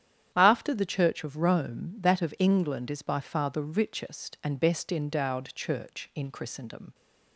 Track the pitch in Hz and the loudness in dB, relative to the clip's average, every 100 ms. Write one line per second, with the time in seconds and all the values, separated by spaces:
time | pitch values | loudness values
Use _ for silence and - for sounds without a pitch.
0 | _ _ _ 180 196 240 - 233 196 - | _ _ _ 6 8 6 0 -2 -2 2
1 | 170 - 147 139 170 180 139 117 147 214 | 2 2 -8 0 2 2 0 -6 -8 0
2 | 180 185 160 - 185 196 156 127 123 147 | 2 2 0 2 4 4 2 -2 -4 -6
3 | - 143 - 160 143 151 147 165 214 - | -4 -4 -2 -2 -2 -2 -2 -2 -2 -4
4 | - - - - 147 135 165 170 - 165 | -10 -12 -14 -8 -4 2 2 2 -4 -4
5 | 147 151 135 127 131 - - 127 - - | -2 -2 -2 -4 -6 -10 -4 -4 -4 -14
6 | - - 139 - 123 - 120 - - - | -10 -8 -8 -8 -10 -10 -12 -12 -16 -20
7 | _ _ _ | _ _ _